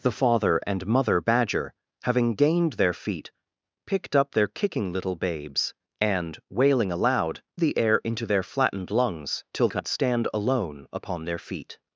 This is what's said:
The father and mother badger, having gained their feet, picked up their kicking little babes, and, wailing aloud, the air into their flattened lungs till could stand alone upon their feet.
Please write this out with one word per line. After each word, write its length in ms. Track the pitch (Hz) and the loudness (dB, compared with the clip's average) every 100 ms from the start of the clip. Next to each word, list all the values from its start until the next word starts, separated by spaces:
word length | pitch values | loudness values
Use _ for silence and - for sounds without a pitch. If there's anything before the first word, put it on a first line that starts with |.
The 100 | 131 | 0
father 480 | - 127 117 101 82 | 2 2 4 4 2
and 220 | - 98 85 | 0 -4 2
mother 340 | 127 113 90 | 2 4 2
badger, 540 | 80 120 117 85 69 _ _ _ | 2 2 0 -2 -4 _ _ _
having 300 | - 120 120 | -2 2 0
gained 400 | 101 147 175 170 | 2 2 2 0
their 200 | 107 95 | 2 0
feet, 380 | 85 - 87 - _ _ _ _ _ | 0 -6 -6 -8 _ _ _ _ _
picked 300 | - 190 - | -4 -4 2
up 160 | 143 139 | 0 2
their 160 | 110 104 | 2 0
kicking 440 | - 196 135 95 | 0 -2 -2 -2
little 240 | 90 95 | -2 -4
babes, 600 | 87 92 80 73 69 - _ _ _ | -2 -2 -4 -6 -6 -6 _ _ _
and, 400 | 107 92 82 80 _ | 0 0 -2 -8 _
wailing 420 | 98 139 135 98 | 2 4 4 2
aloud, 500 | 87 117 127 82 80 _ - | 2 2 2 -2 -4 _ -2
the 220 | 160 - | 0 2
air 240 | 113 107 | 2 2
into 220 | 113 113 104 | 0 -4 0
their 160 | 101 | 0
flattened 480 | - - 131 98 90 | 0 -2 0 -2 -2
lungs 540 | 107 123 82 71 - _ | 0 0 -2 -8 -10 _
till 140 | - 117 | 0 0
could 200 | 98 - | 0 -6
stand 420 | - 131 120 113 | -2 0 0 0
alone 520 | 104 107 131 85 71 76 | 0 0 0 -2 -8 -10
upon 320 | 95 - 87 | -10 -6 -4
their 140 | 80 85 | -4 -6
feet. 400 | - 85 - - _ | -6 -10 -10 -20 _